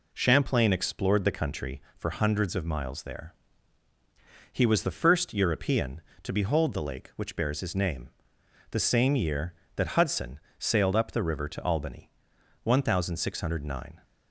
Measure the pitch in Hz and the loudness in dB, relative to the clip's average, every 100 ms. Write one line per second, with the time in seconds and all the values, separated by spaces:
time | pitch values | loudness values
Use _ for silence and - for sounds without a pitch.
0 | _ - - 131 131 123 113 92 - - | _ -2 4 4 4 4 4 4 0 0
1 | 95 104 95 85 73 69 69 69 - _ | 2 4 2 0 -4 -4 -8 -8 -14 _
2 | 85 - 107 104 98 95 82 76 65 65 | -6 0 0 2 0 -2 -2 -2 -4 -8
3 | 67 64 82 _ _ _ _ _ _ _ | -10 -10 -12 _ _ _ _ _ _ _
4 | _ _ _ - - - 117 107 - - | _ _ _ -20 -14 2 4 4 0 2
5 | 165 175 - 110 92 78 - 131 65 67 | 4 4 0 2 2 2 0 0 -2 -8
6 | _ - - 101 101 151 160 101 73 65 | _ -12 -4 -2 2 2 2 -2 -4 -6
7 | - - - - 76 76 87 95 95 67 | -10 -10 -8 -2 -2 -2 -4 0 0 -2
8 | 62 _ _ _ _ _ - 107 - 120 | -12 _ _ _ _ _ -6 -2 2 2
9 | 127 143 82 71 87 - _ - 90 - | 4 2 0 -2 -4 -10 _ -4 0 2
10 | 170 - 62 73 _ _ - 107 95 101 | 0 0 -8 -10 _ _ -2 2 2 2
11 | - 123 85 73 73 - - 80 73 67 | 0 -2 -2 -2 -4 -4 -2 -2 -4 -10
12 | - _ _ _ _ _ - 131 135 95 | -18 _ _ _ _ _ 0 0 2 0
13 | 87 85 - - 85 80 71 67 69 - | 0 -4 -4 -4 -4 -2 -4 -6 -8 -18
14 | _ _ _ | _ _ _